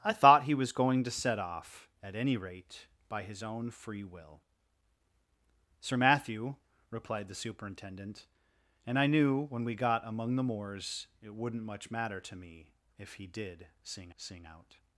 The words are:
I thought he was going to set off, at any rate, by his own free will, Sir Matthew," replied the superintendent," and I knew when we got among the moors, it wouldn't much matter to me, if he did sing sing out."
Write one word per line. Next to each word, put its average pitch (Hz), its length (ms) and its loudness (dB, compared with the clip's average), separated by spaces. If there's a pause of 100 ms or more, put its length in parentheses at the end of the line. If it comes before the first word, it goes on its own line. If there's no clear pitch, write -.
I 104 100 2
thought 143 300 10
he 147 120 0
was 131 160 0
going 131 320 4
to 120 80 -4
set 117 260 0
off, 87 500 -8 (140)
at 98 140 -12
any 127 200 0
rate, 92 520 -12 (200)
by 107 160 -6
his 104 200 -10
own 113 260 -6
free 104 340 -10
will, 82 380 -16 (1400)
Sir - 180 -2
Matthew," 127 580 4 (340)
replied 110 380 -6
the 101 80 -12
superintendent," 101 920 -10 (580)
and 123 140 0
I 139 80 6
knew 147 400 4
when 120 160 -4
we 117 120 -2
got 117 320 2
among 113 280 -2
the 131 80 2
moors, 101 640 -6 (140)
it 107 120 -14
wouldn't 113 300 -6
much 104 280 -10
matter 113 300 -4
to - 140 -14
me, 82 360 -18 (260)
if 101 180 -16
he 98 120 -12
did 87 400 -10 (160)
sing 90 340 -14
sing 87 280 -16
out." 80 340 -20 (200)